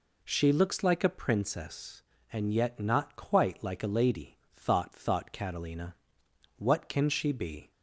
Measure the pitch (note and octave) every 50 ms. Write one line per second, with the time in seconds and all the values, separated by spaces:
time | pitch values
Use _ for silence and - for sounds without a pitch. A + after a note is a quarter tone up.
0 | _ _ _ _ _ - - - - C#3+ C#3+ D3+ F#3+ F#3+ - - - F#3 F3 -
1 | - F3 - - - - A#2 G#2 G2+ - - F2 D#2+ - - - - - - -
2 | _ _ _ _ _ _ - A2 G#2 G#2 G#2 A2 A#2 A#2+ A#2+ - G#2+ G#2 A#2 C#3
3 | D3 - _ - - - - G3 C3+ F#2+ - - - F#2+ F#2 - - G#2 G2+ A#2
4 | B2 B2+ A#2+ E2+ C#2 - _ _ _ _ _ - - - G#2 F2+ F2 - - -
5 | - - F#2+ F2 - - - - G#2 F#2 F2 E2+ E2+ E2 E2 E2+ E2+ F2 - _
6 | _ _ _ _ _ _ _ _ _ _ _ _ G#2 A2+ D3 E3 - _ - C#3+
7 | C#3+ D3+ - - - D3 C#3 A#2+ F#2+ D#2+ D2+ D2+ - _ _ _